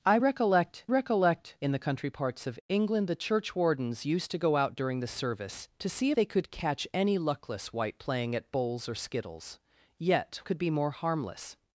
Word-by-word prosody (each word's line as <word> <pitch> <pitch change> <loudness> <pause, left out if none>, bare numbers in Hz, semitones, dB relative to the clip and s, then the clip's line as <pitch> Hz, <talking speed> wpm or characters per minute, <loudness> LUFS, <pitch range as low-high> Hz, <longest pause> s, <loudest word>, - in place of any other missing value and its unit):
I 200 +3 +8
recollect 225 -9 +3
recollect, 225 -9 +3
in 140 0 +1
the 135 - 0
country 140 0 -2
parts 130 -2 -4
of 130 -3 -6
England, 210 +1 +2
the 170 - 0
churchwardens 160 - 0
used 165 +4 0
to 180 - -2
go 165 -3 +3
out 140 -1 +2
during 130 -1 -1
the 120 - -4
service 110 -6 -5
to 195 - -2
see 260 +9 +1
they 230 - +5
could 190 -3 -1
catch 150 -4 -2
any 195 +2 +3
luckless 145 - -3
wight 115 -2 -2
playing 120 -3 -2
at 115 - -5
bowls 120 -3 -2
or 120 - -4
skittles; 80 -6 -7 0.4
yet 175 +2 +1
could 190 -5 -3
be 175 -2 +1
more 145 -1 +1
harmless? 160 -1 -4
155 Hz, 185 wpm, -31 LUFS, 130-190 Hz, 0.4 s, I